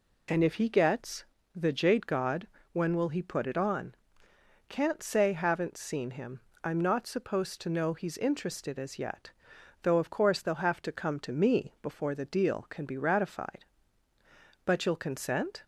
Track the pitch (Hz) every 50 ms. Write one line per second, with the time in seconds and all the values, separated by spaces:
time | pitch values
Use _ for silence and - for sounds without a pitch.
0 | _ _ _ _ _ - 165 165 165 160 - - 220 226 - 202 165 156 196 247
1 | - - - - - _ _ _ _ _ _ 180 160 160 143 - - 170 214 233
2 | - - 156 131 127 127 135 170 - _ _ - _ _ _ 170 170 165 170 170
3 | 170 165 147 185 170 - - 147 120 131 127 170 190 214 196 139 120 - - _
4 | _ _ _ _ - _ _ _ _ _ _ _ _ _ - - 285 320 311 -
5 | - - - 214 202 196 196 160 180 175 170 175 175 - - - - - - 143
6 | 123 120 123 135 123 120 131 123 _ _ _ _ - 165 165 170 170 180 214 240
7 | - - - 240 - - - 190 185 - - - - 175 165 170 160 160 165 -
8 | - 170 160 - - 269 294 - - 180 - - - 147 139 - 135 135 - -
9 | 131 113 - - _ - _ _ _ - - - - - _ _ - 180 170 170
10 | 160 - - - 214 202 185 - - 175 156 143 185 175 170 - - 170 - -
11 | - 165 147 147 - - 123 143 185 247 254 - - - _ _ - 147 - -
12 | - 143 143 143 139 - - 190 196 160 110 107 - _ - - 147 139 131 135
13 | 135 156 180 208 196 - - - - - - - - _ _ _ _ _ _ _
14 | _ _ _ _ _ _ - - - - _ _ _ - 180 175 - 180 165 -
15 | - 156 131 - - - 127 151 - 381 - - -